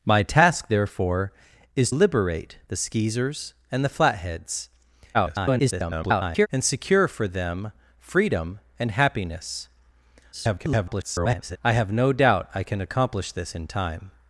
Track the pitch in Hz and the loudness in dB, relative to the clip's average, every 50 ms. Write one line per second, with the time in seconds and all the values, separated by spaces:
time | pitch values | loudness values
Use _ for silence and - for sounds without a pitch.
0 | _ - 107 104 101 - - 151 165 175 - - - - 110 104 104 98 - - | _ 4 4 4 4 4 6 6 6 6 4 0 -2 0 2 2 2 0 -2 -2
1 | 95 90 90 90 98 98 _ _ - _ _ _ _ _ _ 139 127 - 127 147 | 0 0 0 0 -2 -4 _ _ -20 _ _ _ _ _ _ 0 0 0 4 4
2 | 202 196 151 120 95 87 82 82 - - - - _ - 95 - - - - 113 | 4 4 4 2 0 2 -2 -4 -6 -10 -18 -20 _ -10 -8 -6 -6 -4 -2 0
3 | 107 110 107 123 127 135 147 - - - _ _ _ _ - 127 139 135 - - | 0 0 0 -2 -4 -4 -4 -8 -12 -14 _ _ _ _ -4 -2 -2 -2 0 2
4 | 160 139 110 90 82 92 85 85 87 - - - - _ _ _ _ _ _ _ | 2 2 2 0 -6 -8 -8 -8 -8 -10 -10 -10 -10 _ _ _ _ _ _ _
5 | - _ - 113 95 78 - 101 95 139 131 123 143 127 - 90 90 85 85 80 | -20 _ 0 2 2 2 -2 -2 0 0 2 2 2 0 0 -2 -4 -4 -4 -4
6 | 80 110 110 95 92 87 82 202 208 - - 131 - - 139 - - - 196 196 | 0 0 0 2 2 0 2 0 0 2 0 -2 -2 -2 -4 -4 0 2 4 4
7 | 190 147 - - 113 98 90 95 90 87 85 92 104 107 - _ _ _ _ _ | 4 2 0 -4 -4 -4 -2 -4 -4 -4 -4 -6 -8 -10 -12 _ _ _ _ _
8 | _ - - 170 208 202 123 87 80 85 95 104 _ _ _ _ 127 120 95 117 | _ -2 0 2 2 2 0 -2 -2 -6 -10 -12 _ _ _ _ -4 -2 2 2
9 | 143 135 - 110 95 82 82 80 - - - - - _ _ _ _ _ _ _ | 2 2 2 -2 -6 -6 -8 -10 -10 -12 -12 -12 -14 _ _ _ _ _ _ _
10 | _ _ _ - _ _ - - - 113 101 87 - 170 135 113 92 87 - 98 | _ _ _ -20 _ _ -16 -6 -4 -2 -2 -2 -2 0 0 2 0 0 -4 -6
11 | - - - 87 85 113 117 - - - - - - 120 113 120 113 95 104 117 | -6 -4 -4 -2 0 0 0 -2 -4 -12 -14 -2 0 2 2 2 0 0 0 2
12 | 127 135 135 123 139 123 104 90 85 - - 98 92 - 110 98 95 - - 131 | 2 2 4 4 4 4 4 4 0 -4 -6 -6 -4 -4 -4 -4 -4 -4 0 0
13 | 127 120 - 98 90 - - 92 90 - - 87 80 80 - 101 92 82 78 - | 0 0 -2 -6 -6 -4 -8 -8 -8 -8 -8 -10 -10 -6 -4 -4 -4 -4 -6 -8
14 | 95 98 _ _ _ | -12 -18 _ _ _